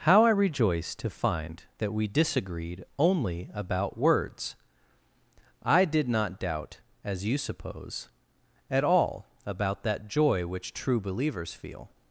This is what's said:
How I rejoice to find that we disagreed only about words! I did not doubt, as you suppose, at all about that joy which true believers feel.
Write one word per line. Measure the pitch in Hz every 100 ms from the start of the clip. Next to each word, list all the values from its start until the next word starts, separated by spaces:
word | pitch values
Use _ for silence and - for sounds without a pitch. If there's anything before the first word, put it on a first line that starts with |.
How | - 196
I | 226
rejoice | 202 196 139 107 85 80
to | - 107
find | - 110 85 80 82 - _
that | 104
we | 107 107
disagreed | 113 160 127 98 85 85 90 - -
only | 165 190 104 85 143
about | 104 92 92 98 -
words! | 143 123 71 - - - _ _ _ _ _ _ _ - _ _
I | 113 156
did | 185 156 131
not | 113 101 92
doubt, | 92 78 - - _ _
as | 104 95
you | 101 143
suppose, | - 90 92 80 80 - - _ _ _ _ _ _
at | 135
all | 147 180 113 - - _
about | - 98 98 101
that | 110 104 104
joy | 147 151 92 87
which | 92 -
true | - - 123
believers | 98 95 147 104 82
feel. | - - - - _ _